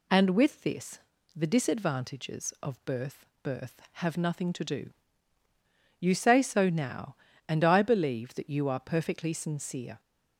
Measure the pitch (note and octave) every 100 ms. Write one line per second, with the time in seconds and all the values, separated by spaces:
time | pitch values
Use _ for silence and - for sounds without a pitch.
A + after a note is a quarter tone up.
0 | _ F#3 G3 F#3 D4 - - - - -
1 | _ _ _ D#3 D#3 A#3+ - B3+ G3 C3
2 | B2 C3+ - - - - C#3 B2+ - B2+
3 | C3+ - _ _ D3 C3 C3 _ - -
4 | F3 E3 F3 E3+ F3 F3 D#3+ C3+ - _
5 | _ _ _ _ _ _ _ _ _ _
6 | F3 F#3 A#3 B3+ B3+ G#3 F#3+ E3 B2+ -
7 | C#3 - _ _ - D#3 E3 F#3+ G#3+ A3
8 | D3+ A#2 A#2+ - - C#3+ C#3 B2+ - E3
9 | D#3 E3+ E3 E3 D#3+ D3 - C#3 A#2 G#2
10 | _ _ _